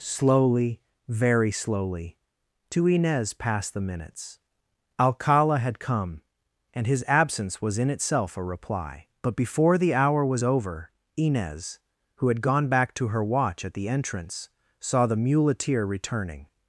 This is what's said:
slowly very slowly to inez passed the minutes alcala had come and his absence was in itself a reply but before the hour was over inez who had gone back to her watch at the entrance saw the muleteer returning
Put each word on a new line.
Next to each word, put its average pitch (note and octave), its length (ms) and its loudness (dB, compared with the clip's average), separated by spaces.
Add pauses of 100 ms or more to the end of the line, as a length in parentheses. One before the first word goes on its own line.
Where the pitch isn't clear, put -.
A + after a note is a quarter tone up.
slowly B2+ 760 2 (260)
very A#2 440 2
slowly F#2 640 -4 (540)
to E3+ 160 2
inez E3 460 2
passed G#2+ 420 -4
the G2+ 60 -2
minutes F2+ 580 -8 (600)
alcala D3 600 4
had A#2+ 240 -4
come F#2 420 -4 (500)
and A#2+ 140 -4
his B2+ 220 0
absence C3+ 520 0
was G#2+ 180 -2
in B2+ 120 2
itself A#2+ 460 -2
a F#2 80 -6
reply F2 640 -8 (140)
but A#2+ 120 -2
before D#3 420 2
the F3 180 0
hour C#3+ 300 2
was C3 200 0
over G#2 480 -2 (260)
inez G#2+ 600 -2 (380)
who B2+ 120 0
had A#2 120 2
gone C#3 280 0
back B2+ 260 2
to B2 140 -2
her A2 140 -2
watch A2 420 -2
at F#2 100 -8
the G2+ 140 -4
entrance A2+ 600 -6 (320)
saw B2 260 2
the A2 100 0
muleteer C3+ 720 2
returning F#2+ 600 -6 (220)